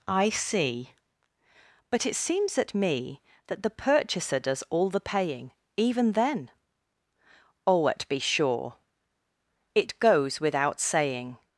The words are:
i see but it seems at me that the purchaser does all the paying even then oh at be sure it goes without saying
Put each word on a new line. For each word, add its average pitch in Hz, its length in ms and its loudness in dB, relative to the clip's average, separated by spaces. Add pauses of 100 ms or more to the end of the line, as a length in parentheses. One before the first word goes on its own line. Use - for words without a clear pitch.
i 196 220 2
see 131 640 -2 (960)
but - 160 0
it 262 100 -2
seems 381 420 0
at - 160 -2
me 139 480 -2 (260)
that 196 160 -8
the 226 60 -2
purchaser - 680 0
does 135 300 -4
all 180 200 2
the 190 100 -2
paying 151 520 -4 (260)
even 233 360 2
then 226 380 -2 (1160)
oh 175 200 4
at - 220 -2
be 139 100 -2
sure 127 580 -2 (960)
it - 240 0
goes 151 420 4
without 143 400 0
saying 127 580 -2 (180)